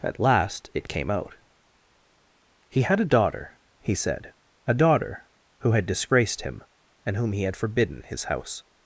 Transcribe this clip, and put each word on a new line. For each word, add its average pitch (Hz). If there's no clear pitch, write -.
At -
last 107
it -
came 73
out. 92
He 135
had 190
a 220
daughter, -
he 101
said, -
a 127
daughter 127
who 117
had 110
disgraced 110
him 62
and 101
whom 113
he 101
had 95
forbidden 107
his -
house. -